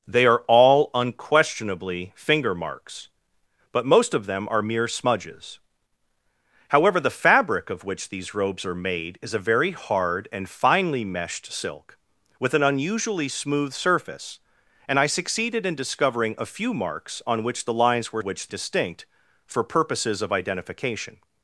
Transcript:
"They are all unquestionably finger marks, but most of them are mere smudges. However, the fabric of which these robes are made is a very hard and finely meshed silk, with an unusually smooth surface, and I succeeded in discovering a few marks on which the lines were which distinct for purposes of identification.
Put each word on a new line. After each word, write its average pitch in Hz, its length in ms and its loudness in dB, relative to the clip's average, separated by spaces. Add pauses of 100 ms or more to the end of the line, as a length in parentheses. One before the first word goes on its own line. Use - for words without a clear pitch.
"They 123 180 4
are 117 220 6
all 131 460 8
unquestionably 101 1200 0
finger 135 400 0
marks, - 540 -12 (640)
but 120 140 0
most 185 300 6
of 113 100 -2
them 98 240 -4
are 107 140 2
mere 113 240 -2
smudges. - 720 -4 (1080)
However, 180 300 6
the 135 120 0
fabric 170 580 2
of 92 140 -8
which 95 260 -6
these 92 240 -10
robes 98 320 -2
are 92 100 -4
made 90 460 -6
is 101 120 -10
a 110 60 -2
very 113 320 2
hard 95 600 -2
and 95 180 -8
finely 147 560 2
meshed 87 460 -8
silk, - 460 -10 (420)
with 127 140 0
an 151 100 2
unusually 160 640 -2
smooth 143 460 -4
surface, - 680 -4 (480)
and 139 120 2
I 139 60 4
succeeded 220 600 -4
in 175 100 -2
discovering 120 640 -2
a - 100 -6
few 233 260 -6
marks 87 540 -8
on 113 160 0
which 120 220 -6
the 120 80 -4
lines 117 380 2
were 110 120 -6
which - 260 -6
distinct 101 580 -6 (420)
for - 160 -2
purposes 117 600 -2
of 101 100 -4
identification. 95 840 -6 (260)